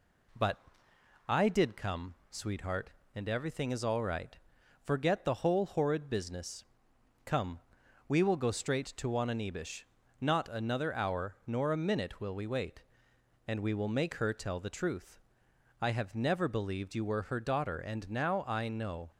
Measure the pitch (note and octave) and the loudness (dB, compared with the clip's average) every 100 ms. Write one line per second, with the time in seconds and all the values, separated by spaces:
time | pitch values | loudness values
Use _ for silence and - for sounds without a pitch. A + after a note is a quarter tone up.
0 | _ _ _ A2+ G#2+ - - _ _ _ | _ _ _ 0 0 0 -10 _ _ _
1 | _ - - B2+ G#3+ F#3+ D3 - G#2 E2+ | _ -14 0 4 6 6 4 2 -4 -4
2 | F2+ - _ - G#2+ G2 F#2+ F#2 - - | -6 -12 _ -6 -4 -2 -2 -2 -4 -20
3 | _ G#2 G#2 A#2 D#3 - C3 B2 A#2 A2+ | _ -6 -2 -2 -2 -2 -2 0 2 2
4 | A2 E2+ F#2 - - - _ - - C#3 | 2 -2 -4 -16 -20 -20 _ -16 -2 0
5 | D3+ G3+ - - E3+ F#3 G3 - C#3+ D#3 | 2 2 0 2 2 2 2 2 2 0
6 | D3 A2 F2 F2+ - - - _ _ _ | 0 -2 -2 -8 -8 -12 -16 _ _ _
7 | _ _ - D3+ F#2 E2+ _ _ - - | _ _ -2 0 0 -6 _ _ -20 -20
8 | - D3 G3 E3+ B2 G#2+ - C3+ C#3+ - | 0 4 4 4 2 2 0 0 -2 -4
9 | B2+ A#2+ A#2+ A2+ G#2 F2 E2 - - _ | 0 0 2 0 -2 -4 -8 -10 -14 _
10 | _ _ C3+ E3 - A2+ A2+ B2+ D#3 A#2+ | _ _ 2 2 0 -4 0 0 0 0
11 | G2 F2+ F#2+ - - A#2 D3 D#3 E3+ G3 | 0 0 -2 -8 -4 0 2 2 2 0
12 | F2+ - G#2 F#2+ G#2+ C3 F2 - _ _ | -2 -4 -6 -4 -2 -2 -4 -8 _ _
13 | _ _ _ _ - G#2+ G#2+ G#2 G#2 A#2 | _ _ _ _ -4 0 2 2 2 2
14 | E3+ - G#2+ A2 G#2 F2+ G2+ - F3+ F#2+ | 0 0 0 0 -4 -4 -4 -2 -2 -2
15 | - - _ _ _ _ _ _ A#2+ A#2 | -8 -20 _ _ _ _ _ _ 0 0
16 | G2+ A2+ B2+ F3+ D#3+ A2 G2 F#2+ G2 A2+ | -2 0 2 2 2 0 0 -2 -2 -2
17 | G#2+ G#2+ F#2+ B2 A#2 C3+ C#3+ D#2+ G#2 A2 | 0 0 0 -4 0 0 0 -4 -4 -6
18 | F#2+ A2+ D#3 F#3+ - A2 A2+ A2 G#2+ E2+ | -4 -2 0 0 0 -2 -2 -2 -4 -4
19 | E2+ | -8